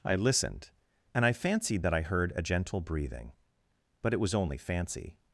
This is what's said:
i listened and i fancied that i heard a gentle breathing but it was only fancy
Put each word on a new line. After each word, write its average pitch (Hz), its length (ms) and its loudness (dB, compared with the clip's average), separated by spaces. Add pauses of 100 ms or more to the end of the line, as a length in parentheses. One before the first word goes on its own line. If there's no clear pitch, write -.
i 95 120 2
listened 104 560 0 (420)
and 120 100 4
i 120 100 6
fancied 170 500 0
that 85 120 2
i 80 80 4
heard 90 320 0
a - 80 -2
gentle 90 380 0
breathing 67 540 -6 (680)
but 113 120 2
it 98 60 0
was 101 140 0
only 87 220 0
fancy 87 640 -6 (140)